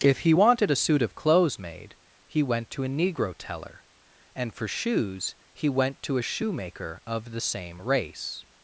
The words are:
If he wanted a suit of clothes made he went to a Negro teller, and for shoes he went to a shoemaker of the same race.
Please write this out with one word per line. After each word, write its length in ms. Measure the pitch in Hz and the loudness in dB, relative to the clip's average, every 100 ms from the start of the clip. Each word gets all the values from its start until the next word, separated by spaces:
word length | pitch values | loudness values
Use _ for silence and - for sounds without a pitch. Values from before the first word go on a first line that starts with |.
If 160 | 143 131 | 4 4
he 140 | 165 | 4
wanted 400 | 160 220 247 190 | 6 6 6 2
a 60 | 139 | 2
suit 260 | - 147 | 2 2
of 120 | 117 | 2
clothes 440 | - 151 175 170 - | 0 4 6 4 -2
made 360 | 90 82 92 - _ _ | -10 -12 -16 -20 _ _
he 160 | _ 151 | _ -2
went 280 | 139 117 113 | 0 0 -2
to 140 | - | -4
a 20 | 131 | -4
Negro 480 | 139 185 165 101 85 | 0 0 0 -4 -4
teller, 460 | - 85 - - _ _ _ _ _ | -10 -8 -10 -16 _ _ _ _ _
and 180 | - 120 | -6 -6
for 140 | - 110 | -4 -6
shoes 680 | - 233 220 104 95 - - _ | -2 0 0 0 -4 -8 -8 _
he 160 | - 147 | -4 0
went 320 | 131 131 135 | 2 0 -2
to 140 | - 131 | -4 -2
a 60 | |
shoemaker 800 | - - 220 156 90 - 85 85 | -2 -4 -4 -4 -6 -8 -10 -8
of 280 | - 113 117 | -6 -6 -6
the 80 | 113 | -6
same 420 | - 101 87 87 | -6 -6 -8 -10
race. 640 | 101 135 80 - - - - _ | -2 0 -2 -10 -12 -12 -16 _